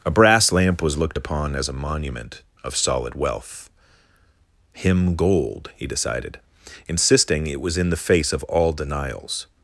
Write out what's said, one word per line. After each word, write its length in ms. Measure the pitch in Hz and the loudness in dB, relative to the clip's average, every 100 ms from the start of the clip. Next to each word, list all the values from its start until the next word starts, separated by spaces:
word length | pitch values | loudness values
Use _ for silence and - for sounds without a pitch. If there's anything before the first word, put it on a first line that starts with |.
A 60 | - | 2
brass 420 | 82 110 113 - | 6 8 8 4
lamp 300 | 90 92 87 | 4 2 2
was 160 | 80 73 | -2 0
looked 220 | 80 - | -2 -4
upon 400 | - 76 73 69 | -4 -4 -2 -4
as 100 | 69 | -6
a 60 | |
monument 680 | 67 71 76 73 60 57 - _ _ | -6 -6 -4 -6 -8 -12 -18 _ _
of 120 | - | -8
solid 400 | - - 64 60 | -4 -2 -2 -4
wealth, 560 | 65 69 55 - - - _ _ _ _ _ _ _ _ _ _ | -4 -4 -4 -10 -18 -20 _ _ _ _ _ _ _ _ _ _
"Him 420 | - 95 90 90 | -2 2 2 2
gold," 560 | 82 87 92 60 50 - | 2 2 2 0 -6 -14
he 140 | - 67 | -12 -6
decided, 540 | - - 60 - - _ _ - - - | -4 -4 -4 -8 -16 _ _ -20 -18 -6
insisting 580 | 85 - 135 - 76 78 | 0 4 4 4 0 -2
it 140 | 71 | -4
was 160 | 85 87 | -4 0
in 140 | 87 | 0
the 120 | 82 | 0
face 300 | - 87 73 | 2 2 2
of 100 | 73 | -4
all 300 | - 85 82 | -2 2 2
denials. 720 | 76 71 73 67 50 - - - _ | 0 -4 -4 -6 -8 -10 -12 -12 _